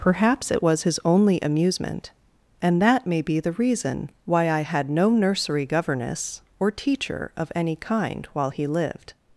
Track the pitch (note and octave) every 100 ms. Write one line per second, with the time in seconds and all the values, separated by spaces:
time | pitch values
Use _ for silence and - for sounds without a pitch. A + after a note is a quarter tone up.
0 | F#3 F3+ A3 C#4 - - E3 D#3+ F3 D#3
1 | E3+ F3+ G#3 F3+ D3 D3+ F3+ F3+ - -
2 | - _ _ _ _ _ F3 F3 G#3+ B3+
3 | F3+ E3 D#3 D#3 F3 E3+ B3 A#3+ C3+ C3+
4 | D3 _ - E3+ E3 D#3 D3 D#3 C#3 D3+
5 | G3+ A#3 F#3+ G3 - D3 C3+ D#3 E3 C3
6 | A#2+ D#3 - - _ _ G3 G#3+ - C4+
7 | - - - - D#3+ E3+ E3 D#3 - A3
8 | D#3 - - D3+ C#3 - D3 D#3+ D#3 -
9 | - - _